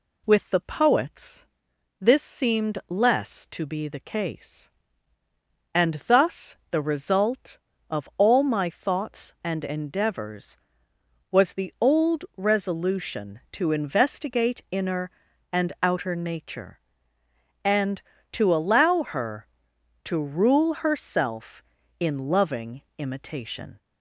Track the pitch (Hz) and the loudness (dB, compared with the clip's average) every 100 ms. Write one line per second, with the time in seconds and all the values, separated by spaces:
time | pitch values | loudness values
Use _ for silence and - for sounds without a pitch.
0 | _ _ - 214 - 180 - - 294 165 | _ _ 2 2 4 -2 -2 2 4 4
1 | 127 - - - _ _ _ _ _ _ | 0 -8 -14 -14 _ _ _ _ _ _
2 | 190 285 - - 240 220 214 208 _ 180 | 4 4 2 -2 -2 0 -2 -6 _ 2
3 | 247 151 98 - - - 147 151 151 - | 2 2 -2 -10 -10 -8 -6 -4 -6 -8
4 | - 220 180 - - - - _ _ _ | -6 -4 -4 -6 -14 -18 -18 _ _ _
5 | _ _ _ _ _ _ _ 170 170 151 | _ _ _ _ _ _ _ 0 0 -2
6 | - 247 339 - - - _ 160 147 147 | 4 4 4 -2 -10 -12 _ -4 -2 -4
7 | - 190 214 254 - - _ _ _ 151 | 0 2 2 -2 -12 -18 _ _ _ -6
8 | - - 208 254 285 214 175 - - 180 | -6 2 4 6 4 0 -2 -4 -2 -2
9 | 214 - - _ 170 160 147 151 147 185 | -4 -8 -12 _ -6 -4 -4 -6 -6 -2
10 | 214 190 107 104 - - _ _ _ _ | -2 -2 -10 -10 -14 -18 _ _ _ _
11 | _ _ _ 185 190 - 190 _ 254 311 | _ _ _ 4 4 0 -8 _ 4 4
12 | 320 330 - - 202 214 190 165 180 190 | 2 0 -6 -4 0 2 0 -2 0 -2
13 | - - 101 101 _ - 170 151 147 196 | -4 -8 -10 -16 _ -4 -2 0 0 2
14 | 277 - 277 240 233 247 _ 190 185 185 | 2 0 -4 -2 -2 -4 _ -4 -2 -4
15 | 180 _ _ _ _ 180 175 - 180 180 | -6 _ _ _ _ -2 -2 0 0 0
16 | 185 170 170 165 - - 92 - _ _ | -2 -4 -4 -6 -8 -12 -12 -18 _ _
17 | _ _ _ _ _ _ 196 202 196 196 | _ _ _ _ _ _ 0 2 0 -4
18 | _ _ _ - 202 160 165 226 320 359 | _ _ _ 0 2 2 4 4 4 2
19 | 277 147 117 107 _ _ _ _ _ _ | 0 -4 -4 -8 _ _ _ _ _ _
20 | - 160 147 147 226 277 320 302 311 302 | -4 -2 -2 2 4 6 4 0 -2 -2
21 | - 180 131 113 - - _ _ _ _ | -2 0 0 -4 -14 -20 _ _ _ _
22 | 165 139 135 185 185 120 113 131 _ - | -2 -2 0 2 2 -2 -8 -12 _ -8
23 | 139 131 - 143 113 - 101 98 _ _ | -8 -6 -8 -8 -8 -10 -12 -16 _ _